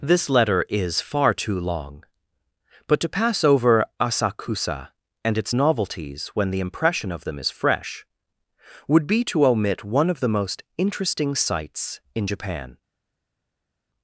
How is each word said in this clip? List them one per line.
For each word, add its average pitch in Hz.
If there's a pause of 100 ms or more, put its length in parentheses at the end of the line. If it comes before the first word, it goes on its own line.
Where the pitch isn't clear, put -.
This 165
letter 107
is 92
far 143
too 101
long, 76 (840)
but 151
to 160
pass 220
over 120 (140)
Asakusa 101 (380)
and 110
its 110
novelties 110
when 98
the 95
impression 98
of 85
them 73
is 65
fresh - (840)
would 151
be 226
to 147
omit 107
one 135
of 165
the 120
most 104 (160)
interesting 185
sights - (140)
in 104
Japan. 82 (1300)